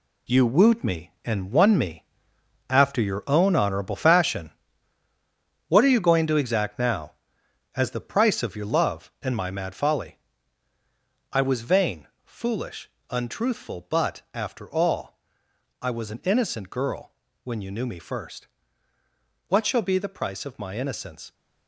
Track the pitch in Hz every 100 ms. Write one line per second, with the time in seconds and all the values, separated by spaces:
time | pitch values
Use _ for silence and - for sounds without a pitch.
0 | _ _ - 127 120 135 220 233 110 85
1 | 80 _ - 104 92 123 208 190 92 78
2 | _ _ _ _ _ _ _ 131 139 -
3 | 101 98 - 147 196 165 101 98 98 101
4 | 160 175 170 90 80 _ _ _ _ _
5 | _ _ _ _ _ _ _ 185 269 247
6 | 170 165 160 151 123 110 104 - 123 92
7 | 76 _ _ _ _ _ _ - 131 113
8 | - 196 226 - 110 104 104 143 147 80
9 | - _ 131 117 92 98 95 - 147 147
10 | 80 _ _ _ _ _ _ _ _ _
11 | _ _ _ 135 135 123 120 190 165 82
12 | - _ _ - 233 208 98 - - _
13 | _ 123 120 - 254 233 - 90 - 160
14 | 120 - _ 120 104 - 104 160 170 90
15 | - _ _ _ _ _ _ _ 127 117
16 | 107 107 180 226 220 113 95 123 135 98
17 | - _ _ _ - 117 98 101 127 87
18 | - 123 82 - _ _ _ _ _ _
19 | _ _ _ _ _ 202 - 247 190 185
20 | 190 - 101 98 143 - 98 104 139 -
21 | 90 78 - _ _ _